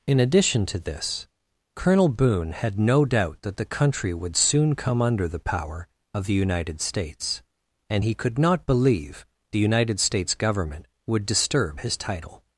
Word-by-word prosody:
In 135 -1 +4
addition 125 - +4
to 100 - -5
this, 85 - -5 0.5
Colonel 185 -1 +4
Boone 105 - +1
had 110 +1 -4
no 130 +7 +5
doubt 105 - -1
that 100 -2 -8
the 110 - -4
country 135 - -1
would 85 0 -8
soon 150 - +5
come 125 -3 -1
under 115 -7 +1
the 85 +1 -8
power 85 +1 -6 0.3
of 105 -2 -4
the 105 - -1
United 85 -5 -2
States, - - -3 0.5
and 105 -2 0
he 110 +1 0
could 125 +3 -4
not 170 +1 +3
believe 125 - +1 0.3
the 105 - -2
United 110 0 +2
States 95 -2 +2
Government 95 -9 -3 0.2
would 110 -3 -1
disturb 105 - +1
his - - -2
title. - - -9
110 Hz, 165 wpm, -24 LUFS, 90-125 Hz, 0.5 s, no